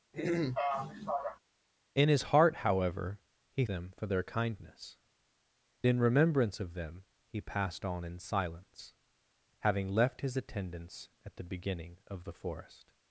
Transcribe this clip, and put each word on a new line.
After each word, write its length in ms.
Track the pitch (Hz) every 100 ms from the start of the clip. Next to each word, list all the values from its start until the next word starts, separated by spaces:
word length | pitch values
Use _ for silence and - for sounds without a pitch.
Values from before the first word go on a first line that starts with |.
| _ 156 165 170 139 127 139 135 - - - 139 - - _ _ _ _ _
In 140 | 135 147
his 160 | 143
heart, 340 | - 147 165 -
however, 640 | 107 95 90 90 92 104 _ _ _
he 140 | - 113
them 240 | 90 92 -
for 100 | 101
their 180 | 95
kindness, 760 | - 117 117 107 87 - - - _ _ _ _ _ _ _ _ 123
in 140 | 123
remembrance 580 | 120 127 165 143 110 -
of 160 | 90
them 300 | 87 82 87 - _ _
he 120 | 107
passed 440 | - 101 95 -
on 200 | 98 87
in 140 | 87 87
silence, 760 | - 104 90 85 - - - _ _ _ _ _ _ _
having 280 | 107 98 95
left 340 | 101 127 -
his 140 | 135 127
attendants 760 | - 104 92 85 85 - - _
at 120 | - -
the 80 |
beginning 540 | 90 92 92 87 85 87 _
of 160 | 95
the 80 | 87
forest. 600 | - 90 82 - - _ _ _